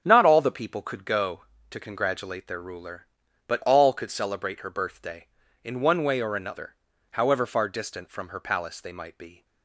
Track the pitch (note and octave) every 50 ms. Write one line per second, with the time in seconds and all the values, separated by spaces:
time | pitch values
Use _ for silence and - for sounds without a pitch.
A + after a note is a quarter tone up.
0 | _ F3+ A3 A#3+ G#3+ D#3+ D#3 D#3+ C3+ C3 - - A#2 G2+ - G#2 - - - G2
1 | F#2+ - A2 G#2 G2+ F#2+ E2+ - - _ _ _ _ _ - A#2 - - G2+ -
2 | G#2 F#2+ F#2+ - - F#2 F#2 F#2 _ - F#2 F2 F2 F2+ F2+ F2 F2 F2 F2 F2
3 | _ _ _ _ _ _ _ _ _ - A#2+ - - - C3 C#3+ C#3+ C3+ B2 -
4 | A#2+ - - - G#2+ G2+ G2+ F#2+ G2+ F#2+ G2 - - F#2+ F2+ G2+ F#2+ F2+ - -
5 | - F2 E2 E2+ - _ _ _ _ _ _ _ _ A#2 B2 B2 C3 D#3 F3 F3
6 | D3+ C#3+ C3+ B2+ A#2 A2 G#2 G2+ F#2 G2 - - - - _ _ _ _ _ _
7 | _ _ - - A#2+ C3+ C#3+ B2+ B2 - - A#2 G#2+ G2+ F2+ A2+ G#2 - - F#2
8 | F2+ _ - - F#2+ F2 G2 F#2 _ - G#2 F2+ F2 E2 - - _ F2+ F2 F2
9 | E2 E2 _ _ E2+ E2+ F2 _ _ _ _ _